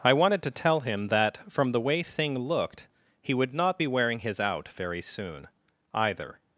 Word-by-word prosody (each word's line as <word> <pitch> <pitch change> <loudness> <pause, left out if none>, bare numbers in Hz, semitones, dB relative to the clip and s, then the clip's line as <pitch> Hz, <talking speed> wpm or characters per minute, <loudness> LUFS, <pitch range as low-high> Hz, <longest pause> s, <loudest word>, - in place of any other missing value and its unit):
I 125 - +8
wanted 190 +6 +5
to 145 - -2
tell 160 +4 +3
him 105 -7 -3
that 110 -1 +3
from 140 -8 +1
the 120 -1 +1
way 145 +7 +2
thing 155 -5 -2
looked 125 0 -3 0.3
he 140 - -1
would 130 0 +1
not 180 +4 +1
be 160 - +1
wearing 120 -3 +1
his 105 -2 -4
out 100 -2 -1
very 85 -2 -6
soon, - - -9 0.4
either. 110 -4 -1
125 Hz, 190 wpm, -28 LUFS, 110-155 Hz, 0.4 s, I